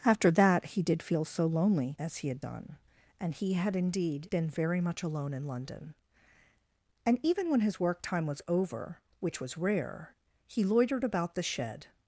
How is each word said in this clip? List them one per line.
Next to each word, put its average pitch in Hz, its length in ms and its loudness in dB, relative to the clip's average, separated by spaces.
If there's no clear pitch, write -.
After 208 280 6
that 190 340 6
he - 160 -4
did 165 220 0
feel 160 220 0
so - 200 0
lonely 160 540 2
as 160 180 -8
he - 120 -6
had 131 120 -6
done, 117 380 -10
and 165 160 -2
he 190 200 -2
had 185 200 0
indeed 175 560 -2
been 165 180 0
very 165 320 0
much 170 220 -2
alone 151 300 -4
in 135 140 -6
London. 131 480 -10
And 240 180 4
even 349 280 2
when 262 100 4
his 208 200 0
work 175 200 2
time 170 240 -2
was 147 220 -4
over, 175 520 -2
which - 220 -4
was 127 160 -8
rare, 170 580 -4
he - 160 -2
loitered 240 400 2
about 180 320 -2
the 175 80 -4
shed. 120 440 -6